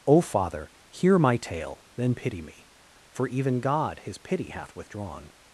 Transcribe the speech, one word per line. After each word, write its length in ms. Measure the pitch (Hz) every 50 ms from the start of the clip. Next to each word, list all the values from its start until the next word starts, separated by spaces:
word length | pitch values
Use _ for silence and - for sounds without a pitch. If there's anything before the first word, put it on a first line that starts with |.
| _
O 120 | - 143 170
Father, 500 | 165 - - 104 92 85 - 76 78 - - - - -
hear 300 | - - - 180 196 180
my 180 | 156 127 120
tale, 460 | 117 - - 95 80 76 67 - - _ - -
then 200 | - 123 127 120
pity 280 | - - 127 104 87
me, 260 | 78 76 - - - - _ - - - - - - -
For 160 | - - 127
even 320 | - 120 131 135 135 127 123
God 400 | 117 135 143 156 147 104 82 -
his 180 | - 110 95
pity 320 | - _ - 185 185 - -
hath 260 | - 92 - - -
withdrawn. 560 | 90 82 - - 107 101 92 71 - 76 76 - _ - _